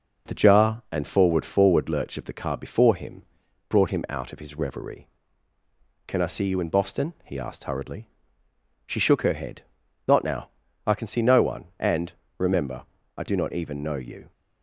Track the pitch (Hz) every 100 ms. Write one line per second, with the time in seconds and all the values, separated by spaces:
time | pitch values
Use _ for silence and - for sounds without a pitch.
0 | _ _ - 101 104 101 110 113 _ 80
1 | 73 101 90 82 - - 98 82 71 76
2 | - - - - 80 67 - - 123 82
3 | 71 50 _ _ _ _ _ 104 95 90
4 | - 67 64 - 76 73 71 58 53 55
5 | - _ _ _ _ _ _ _ _ _
6 | - 92 90 - 98 92 82 98 95 -
7 | 151 - - 67 57 - - 67 67 76
8 | 113 _ _ _ _ _ _ _ - 107
9 | - 143 101 78 69 53 _ _ _ _
10 | - 139 76 67 - _ _ _ - 104
11 | 110 - 117 127 76 55 - _ 104 82
12 | 87 _ _ _ 92 92 71 64 - _
13 | _ - - 98 82 85 76 73 76 71
14 | 60 52 - _ _ _